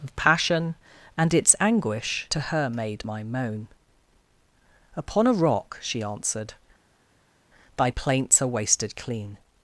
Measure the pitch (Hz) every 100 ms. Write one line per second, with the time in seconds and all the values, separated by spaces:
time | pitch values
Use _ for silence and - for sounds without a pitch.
0 | 139 - 156 165 - 165 165 165 _ -
1 | - - 165 160 - - 202 226 113 107
2 | - - - 156 - 160 135 117 110 104
3 | 110 107 107 127 123 107 107 _ _ _
4 | _ _ _ _ _ _ _ _ _ -
5 | - 208 240 214 160 104 - - - 120
6 | 104 104 - 110 107 - _ _ _ _
7 | _ _ _ _ _ _ _ - 127 -
8 | - 131 127 - 131 120 107 - 104 -
9 | - 113 101 101 _ _